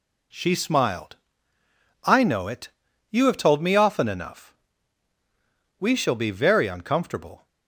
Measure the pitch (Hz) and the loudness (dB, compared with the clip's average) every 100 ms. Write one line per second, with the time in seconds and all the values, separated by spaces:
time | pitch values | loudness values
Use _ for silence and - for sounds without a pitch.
0 | _ _ _ - 175 180 - 151 120 87 | _ _ _ -6 -2 -2 0 0 0 -4
1 | - - _ _ _ _ _ _ _ _ | -12 -20 _ _ _ _ _ _ _ _
2 | - 240 226 107 92 127 - _ _ _ | 2 4 4 0 -4 -10 -14 _ _ _
3 | _ 220 262 - 165 147 175 202 208 - | _ 0 0 2 2 2 2 2 2 2
4 | 117 92 82 - - _ _ _ _ _ | -2 -4 -10 -16 -20 _ _ _ _ _
5 | _ _ _ _ _ _ _ _ 208 254 | _ _ _ _ _ _ _ _ -2 0
6 | - 117 113 95 151 208 110 87 - 160 | 0 -2 -4 0 2 2 0 -6 -4 -4
7 | 175 - 82 - _ _ | -2 -10 -10 -20 _ _